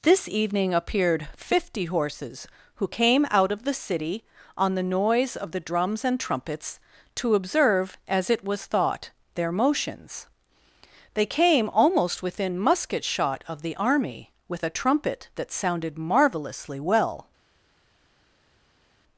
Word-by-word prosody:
This 365 +5 +5
evening 205 -3 0
appeared 170 -2 +1
fifty 340 - -1
horses, 150 -5 -4 0.3
who 195 - -1
came 240 +8 +4
out 190 -1 +4
of 205 +4 -5
the 280 - 0
city, 180 -3 -4 0.3
on 190 0 +2
the 185 - -1
noise 215 +8 +1
of - - -8
the 185 - -3
drums 180 - -2
and 255 -1 +1
trumpets, - - -5 0.4
to 230 -3 +2
observe, 190 -2 +2
as 190 -1 0
it 235 -4 +1
was 200 0 -4
thought, - - -1 0.2
their 170 -1 -1
motions: 260 +11 -1 0.9
they 210 0 +1
came 305 -9 +4
almost 220 - +3
within 185 0 -3
musket 340 - +1
shot 135 -1 -1
of 165 -2 -9
the 165 -1 -5
army, 260 +6 -1 0.2
with 175 -1 -5
a 165 - 0
trumpet 265 - -1
that - - -7
sounded 165 -4 -3
marvelously 160 - +1
well. 200 +10 +1
195 Hz, 135 wpm, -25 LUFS, 175-240 Hz, 0.9 s, This